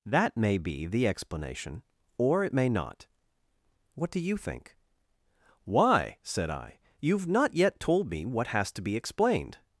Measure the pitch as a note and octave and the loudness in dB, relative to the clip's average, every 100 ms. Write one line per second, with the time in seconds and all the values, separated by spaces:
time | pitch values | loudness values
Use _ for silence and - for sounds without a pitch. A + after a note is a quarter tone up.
0 | G2+ C#3+ A3 - G#2+ G2 E2 C#2 E2 A2+ | 2 2 2 2 2 2 0 -6 -2 0
1 | A#2 - - D#2+ C#2+ - - D2+ _ _ | 0 0 -6 -8 -6 -8 -10 -12 _ _
2 | _ - B2+ F3+ G3 C3+ B2+ G#2+ B1+ - | _ -2 2 2 2 2 2 2 -2 -10
3 | - _ _ _ _ _ _ _ _ - | -20 _ _ _ _ _ _ _ _ -8
4 | E3+ F#3 E3+ G#3 - A#1+ - _ _ _ | -4 -4 -4 -4 -6 -10 -12 _ _ _
5 | _ _ _ _ _ _ - A2 A#3 E3 | _ _ _ _ _ _ 0 4 6 4
6 | A#1+ - - - D#2+ C#2+ A#1 - _ _ | 2 -8 -6 -4 -2 -4 -8 -18 _ _
7 | C#3+ G3+ F3 G#3 D4 D#3 G3 - - F3 | 0 0 2 2 2 4 2 2 0 0
8 | D3 D#2+ F#2 A#2 A#2+ A2 G2 - G2 A2 | 0 -4 -2 -2 0 -2 -2 -4 -2 -4
9 | - - A#3 F#3+ C#2 - _ _ | -4 0 2 2 -4 -14 _ _